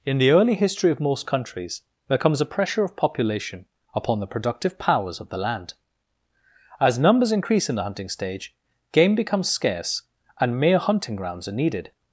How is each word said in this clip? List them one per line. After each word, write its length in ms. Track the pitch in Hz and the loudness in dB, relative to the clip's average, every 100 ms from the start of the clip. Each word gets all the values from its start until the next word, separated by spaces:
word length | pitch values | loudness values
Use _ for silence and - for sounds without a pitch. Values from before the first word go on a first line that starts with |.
In 140 | - 135 | -2 2
the 140 | 131 | 6
early 240 | 165 240 | 6 4
history 340 | 220 196 - 175 | 2 0 2 0
of 100 | 151 | 2
most 280 | 143 135 - | -2 -2 -2
countries 560 | 135 120 - 90 - _ _ _ | -4 -4 -10 -10 -12 _ _ _
there 100 | 131 | 0
comes 240 | - 143 | 2 2
a 40 | |
pressure 380 | 147 - 196 - | -2 -2 -2 0
of 120 | 196 | -2
population 680 | - 151 - 110 107 - 90 - _ _ | 0 -2 0 -2 -2 -8 -14 -18 _ _
upon 240 | 107 - 107 | -6 -2 -4
the 80 | 98 | -4
productive 520 | - 120 - 185 - | -4 -4 -2 -6 -2
powers 420 | - 139 95 82 | 0 0 0 -10
of 80 | 110 | -10
the 80 | 92 | -6
land. 380 | 104 113 90 - _ _ _ _ _ _ _ _ _ - | -4 -6 -10 -20 _ _ _ _ _ _ _ _ _ 0
As 180 | 135 120 | 2 4
numbers 340 | 160 247 240 | 4 4 2
increase 380 | 214 - 220 - | 0 2 0 0
in 60 | |
the 80 | 113 | -4
hunting 260 | 98 95 92 | -4 -8 -10
stage 480 | - 95 95 - _ _ _ _ | -8 -6 -8 -12 _ _ _ _
game 220 | 151 180 | 4 4
becomes 340 | 214 214 196 175 | 4 0 -2 -2
scarce 540 | - 120 87 - - _ _ _ - | -2 -2 -2 -6 -8 _ _ _ -2
and 200 | 127 120 | -2 2
mere 200 | 151 185 | 2 4
hunting 380 | - 208 - 101 | 2 -2 -2 -6
grounds 320 | 90 87 92 | -6 -8 -8
are 80 | 107 | -2
needed. 340 | 160 95 82 _ _ | -2 -2 -10 _ _